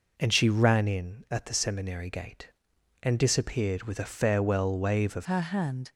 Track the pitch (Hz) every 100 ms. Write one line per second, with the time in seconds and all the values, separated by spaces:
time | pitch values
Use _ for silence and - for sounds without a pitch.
0 | _ _ 123 - 117 107 117 110 104 98
1 | 87 110 - 113 - 113 - 98 95 87
2 | 87 90 90 - - _ _ _ _ _
3 | 127 120 131 - - - 101 92 110 98
4 | 98 - 113 104 101 98 95 95 98 104
5 | 104 - 123 185 165 196 156 131 127